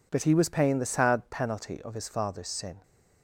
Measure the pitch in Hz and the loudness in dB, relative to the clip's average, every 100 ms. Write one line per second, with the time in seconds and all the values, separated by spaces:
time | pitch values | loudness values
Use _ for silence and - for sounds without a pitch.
0 | _ 139 156 160 165 - 143 135 123 - | _ 0 4 4 4 2 2 2 0 2
1 | 123 123 - - 123 107 - 92 - 110 | 4 4 -2 -4 -4 -4 -6 -10 -8 -10
2 | - 117 104 95 90 - 98 85 _ _ | -6 -4 -4 -6 -10 -8 -10 -14 _ _
3 | _ _ | _ _